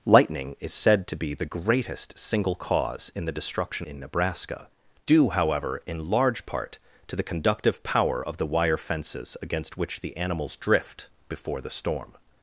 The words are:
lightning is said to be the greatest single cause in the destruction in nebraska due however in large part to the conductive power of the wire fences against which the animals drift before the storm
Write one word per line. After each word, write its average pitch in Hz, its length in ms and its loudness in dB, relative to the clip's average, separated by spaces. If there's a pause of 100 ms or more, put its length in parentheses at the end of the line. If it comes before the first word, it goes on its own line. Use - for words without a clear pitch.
lightning 82 540 6
is - 140 -6
said 104 360 4
to 92 60 -4
be 78 200 -4
the 76 100 -4
greatest 98 720 -2
single 95 380 0
cause 64 600 -2
in 87 80 -4
the 80 80 -2
destruction - 520 -4
in 73 180 -10
nebraska 85 680 -2 (400)
due 147 240 6
however 76 560 0
in 82 240 -6
large 120 360 2
part - 340 -6 (260)
to - 80 -6
the 90 80 0
conductive 98 640 2
power 73 420 0
of 80 120 -6
the 82 80 0
wire 80 300 4
fences 76 640 -4
against 80 360 -6
which - 240 -4
the - 160 -8
animals 85 400 -2
drift - 540 0 (180)
before 76 320 -6
the 64 100 -10
storm - 460 -4 (260)